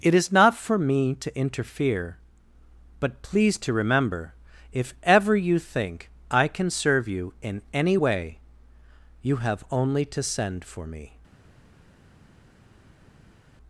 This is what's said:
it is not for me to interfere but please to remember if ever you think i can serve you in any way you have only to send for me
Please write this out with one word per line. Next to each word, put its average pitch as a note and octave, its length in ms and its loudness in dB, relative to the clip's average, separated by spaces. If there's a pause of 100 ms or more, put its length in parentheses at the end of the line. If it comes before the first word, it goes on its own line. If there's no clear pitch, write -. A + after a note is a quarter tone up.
it E3+ 140 4
is F3+ 160 2
not G3 240 8
for G#3+ 240 -2
me C3+ 360 2
to - 220 -10
interfere B2 800 -2 (840)
but C3+ 220 -4
please G#3 380 2
to - 140 -2
remember A2 600 0 (400)
if B2+ 200 -4 (100)
ever G3+ 320 4
you F3 240 2
think F#2+ 500 -6 (220)
i B2+ 160 4
can F3+ 220 -4
serve C3+ 380 0
you F2+ 340 -6
in G2+ 200 -8 (120)
any E3+ 240 0
way G2+ 460 0 (840)
you C3+ 160 0
have A#2 340 -4
only C3+ 340 0
to C#3+ 160 -8
send F#2+ 420 -6
for - 220 -14
me D#2 320 -14 (2500)